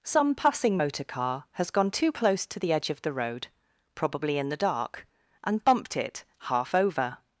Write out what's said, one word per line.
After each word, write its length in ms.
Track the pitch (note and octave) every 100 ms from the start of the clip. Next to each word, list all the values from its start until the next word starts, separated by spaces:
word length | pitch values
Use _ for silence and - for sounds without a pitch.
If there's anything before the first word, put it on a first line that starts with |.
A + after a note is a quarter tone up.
Some 320 | - D#4 C#4+
passing 460 | C#4 D4 - A3+ F#3
motor 280 | D3 -
car 400 | C#3 C3 B2+ C3 -
has 180 | - F3+
gone 200 | G3+ G3
too 220 | - D#4+
close 340 | - A3 F#3+ -
to 120 | G3+
the 140 | F3
edge 180 | D#3 -
of 120 | D3
the 100 | D#3
road 360 | C3+ A#2+ A#2+ - _ _ _ _
probably 440 | - D3+ C#3+ D3+ C#3+
in 120 | C#3
the 60 | D3
dark 500 | G3+ B2+ A#2 - - _ _ _
and 220 | - G#3+
bumped 320 | - B3+ - C#3
it 280 | - - - _
half 340 | - B2+ B2+
over." 440 | F#3 G3 D3 B2 C3+ _ _